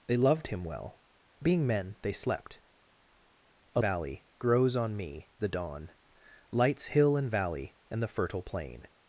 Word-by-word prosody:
They 120 - +3
loved 150 +5 +5
Him 90 - -5
well, 80 -5 -9 0.4
being 170 -3 +4
men 105 -4 -1
they 100 - -1
slept. - - -2 1.1
A - - +4
valley - - -1
Grows 125 +1 +4
on 115 -3 0
me 80 -6 -9
the 105 - -1
dawn 85 -4 -6 0.6
Lights 125 +4 +3
hill 145 -1 +6
and 140 -3 0
valley, 95 -7 -2 0.2
and 110 - -3
the 115 - 0
fertile 110 - -3
plain. - - -9
110 Hz, 150 wpm, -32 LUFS, 90-130 Hz, 1.1 s, hill